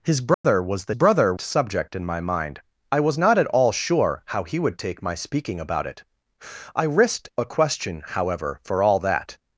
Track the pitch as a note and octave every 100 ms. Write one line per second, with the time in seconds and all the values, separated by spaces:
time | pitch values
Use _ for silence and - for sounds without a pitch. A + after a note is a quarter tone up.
0 | - C#3+ A#2+ E3+ D3+ G2 F#2 G2 - A2+
1 | F#3 F#3+ G#2 F#2 - D#3 A#2 G2 D#2 F#2+
2 | F2 E2+ F2 F2+ D2+ C2+ _ _ _ C#3+
3 | D3+ D3 F#3+ A3 D3+ B2+ B2 G#2 - E3+
4 | F#2 C#2+ - G#2+ E2+ D#3+ D3 F2+ G2 F2
5 | F#2 E2+ - C#3+ C#3+ F2+ D#2 D#2+ D2+ -
6 | - _ _ _ - - - - D#3+ D3+
7 | A#3+ - - - A#2+ - D#3 - G#2 E2
8 | - G2 F2+ E2+ D2 C#2+ - F#2 G#2 G2
9 | F#2+ F2+ - - _